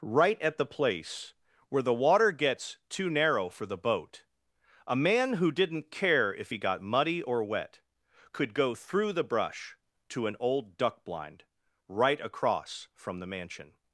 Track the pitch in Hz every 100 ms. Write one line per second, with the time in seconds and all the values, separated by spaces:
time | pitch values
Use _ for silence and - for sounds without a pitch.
0 | 107 123 180 220 156 151 139 - 135 90
1 | - - - _ _ _ _ 135 123 120
2 | 139 196 220 143 143 123 - - _ -
3 | 190 151 156 123 90 - 101 95 117 98
4 | - - _ _ _ _ _ - - 127
5 | 160 233 262 214 175 151 185 160 - -
6 | 190 147 104 98 104 110 98 90 98 123
7 | 156 175 127 120 104 104 76 - _ _
8 | _ _ - - 131 107 131 113 - 190
9 | 214 175 127 113 87 - - - _ _
10 | _ 127 110 104 123 135 107 87 123 -
11 | - 82 76 80 _ _ _ _ - 98
12 | 131 143 113 - 127 90 - - - _
13 | - 90 90 95 85 - 73 _ _